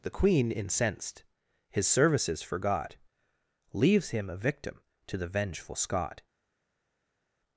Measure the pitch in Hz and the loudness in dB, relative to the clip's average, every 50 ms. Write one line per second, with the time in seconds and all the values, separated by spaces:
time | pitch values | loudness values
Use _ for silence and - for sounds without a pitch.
0 | - - - - 185 202 190 143 120 117 110 113 101 92 - - 120 110 85 - | -6 -8 0 2 4 6 6 6 4 2 0 -4 -4 -2 0 0 0 0 -2 -4
1 | - - - - - _ _ _ _ _ _ _ _ _ - 104 98 - - 123 | -12 -14 -14 -16 -20 _ _ _ _ _ _ _ _ _ -2 0 2 2 4 4
2 | 143 165 151 - - - 80 - - - - 92 98 101 98 82 65 - - - | 6 4 4 2 0 -2 -4 -6 -6 -6 -6 -4 -2 0 -2 -2 -4 -8 -12 -20
3 | - _ _ _ _ _ _ _ _ _ _ _ _ _ - 95 120 180 208 202 | -20 _ _ _ _ _ _ _ _ _ _ _ _ _ -2 2 4 6 4 4
4 | 147 - - 110 101 92 82 95 104 135 147 _ - - - - _ _ _ _ | 2 0 -4 -4 -4 -6 -8 -4 -4 -4 -4 _ -10 -12 -12 -12 _ _ _ _
5 | _ - - 95 90 85 95 104 104 98 82 - - - 85 - - - 98 92 | _ -8 -6 -6 -6 -2 -2 -2 -2 -2 -6 -10 -12 -10 -6 -6 -4 -2 -2 -2
6 | 82 - - - _ _ _ _ _ _ _ _ _ _ _ _ _ _ _ _ | -2 -4 -8 -16 _ _ _ _ _ _ _ _ _ _ _ _ _ _ _ _
7 | _ _ _ _ _ _ _ _ _ _ _ | _ _ _ _ _ _ _ _ _ _ _